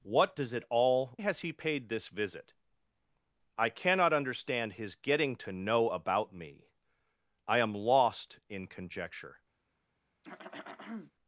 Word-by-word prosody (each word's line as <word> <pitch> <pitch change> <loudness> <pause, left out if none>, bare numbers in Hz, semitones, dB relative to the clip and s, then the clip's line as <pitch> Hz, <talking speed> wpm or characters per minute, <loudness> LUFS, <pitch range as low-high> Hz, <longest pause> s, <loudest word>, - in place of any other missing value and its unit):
What - - +3
does 140 -5 -4
it 120 -1 -4
all 130 +2 +2
has 205 -6 -2
he 170 - -5
paid 150 -8 -4
this 110 -1 -4
visit? 105 -4 -7 1.0
I - - +3
cannot 180 -3 +4
understand 125 -5 -1
his 105 -5 -10
getting 145 -2 +1
to 100 - -11
know 110 +5 +1
about - - -1
me. 80 -6 -17 0.8
I - - +3
am 110 -3 +2
lost 120 +6 +2
in 95 -3 -10
conjecture. 90 -3 -11
120 Hz, 120 wpm, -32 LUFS, 105-145 Hz, 1.0 s, cannot